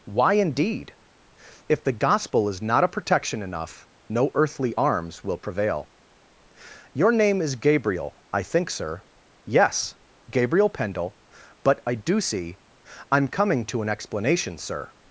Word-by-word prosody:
'Why 110 - +3
indeed? 200 - 0 0.7
If 155 -1 +2
the 135 - +2
Gospel 120 - +2
is 95 -2 -6
not 110 +3 +3
a - - +6
protection 110 - -1
enough, 85 -4 -9 0.2
no 120 +5 +1
earthly 145 -5 +1
arms 85 0 -1
will - - -3
prevail. 105 -8 -3 1.0
Your 195 - +5
name 210 -4 +4
is 145 -5 -1
Gabriel, 150 +2 0
I - - 0
think, - - 0
sir.' - - -6 0.4
'Yes! - - +3 0.4
Gabriel 165 +12 +4
Pendle; 95 - -5 0.5
but 135 0 +4
I 120 0 -1
do 175 - 0
see' 90 - -3 0.5
'I'm 140 0 +5
coming 135 - +1
to 110 +1 -3
an 105 - -3
explanation, 105 - -1
sir. - - -7
130 Hz, 140 wpm, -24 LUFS, 105-165 Hz, 1.0 s, a